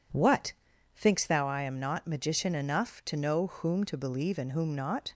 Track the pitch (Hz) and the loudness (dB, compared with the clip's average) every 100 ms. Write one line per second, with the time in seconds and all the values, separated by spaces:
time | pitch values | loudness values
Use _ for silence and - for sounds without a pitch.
0 | _ 135 202 277 - - _ _ _ - | _ 4 4 4 0 -12 _ _ _ 2
1 | 214 185 - 156 139 139 139 131 135 165 | 4 4 2 2 2 -2 -2 -2 -2 -4
2 | - 151 151 156 190 156 143 156 233 - | -2 -2 0 0 0 -2 0 0 -2 -8
3 | - 151 147 156 185 - 165 180 202 139 | -6 -2 2 2 0 -2 -2 0 -2 -4
4 | 135 127 165 190 131 143 160 143 135 247 | -4 -2 -2 -2 -2 -2 -2 -2 -2 -4
5 | - | -6